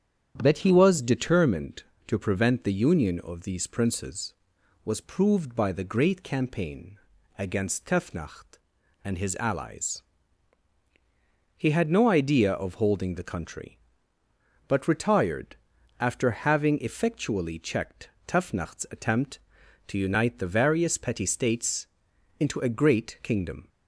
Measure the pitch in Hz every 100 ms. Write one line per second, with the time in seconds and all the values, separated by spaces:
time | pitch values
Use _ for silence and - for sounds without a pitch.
0 | _ _ _ - 120 156 190 180 196 170
1 | 120 117 - 175 156 85 69 - - _
2 | - 110 - 95 117 127 101 98 127 180
3 | 101 87 - 87 95 92 - - 117 -
4 | - 92 - _ _ _ _ _ - 110
5 | - - 202 202 139 120 101 92 95 113
6 | 165 185 - 139 131 - 80 69 95 104
7 | _ _ _ - 98 98 95 - - 180
8 | - 90 73 - - - _ _ _ _
9 | 98 90 101 - 117 85 57 - - -
10 | _ _ _ _ _ _ _ _ _ _
11 | _ _ _ _ _ _ 156 156 160 185
12 | 240 170 139 143 98 85 92 - 104 101
13 | 92 87 - 87 - - - _ _ _
14 | _ _ _ _ _ _ _ 135 - 156
15 | 202 208 101 69 - - _ _ _ _
16 | 123 - 127 113 147 151 147 147 117 -
17 | 233 226 - 101 82 82 - 101 78 _
18 | - _ - 180 - 98 80 - - -
19 | - 113 143 - _ _ - _ - 98
20 | 95 104 117 - 92 107 139 160 165 -
21 | - - 190 - 117 120 - - - _
22 | _ _ _ _ 147 - 127 110 147 110
23 | - - - 107 82 67 - _